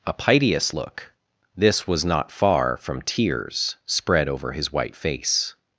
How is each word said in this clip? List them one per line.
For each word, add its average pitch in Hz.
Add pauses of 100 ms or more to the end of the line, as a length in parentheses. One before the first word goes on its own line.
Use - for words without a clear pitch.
A -
piteous 117
look - (440)
this 104
was 82
not 82
far 67
from 65
tears - (100)
spread 76
over 67
his 69
white 67
face. - (240)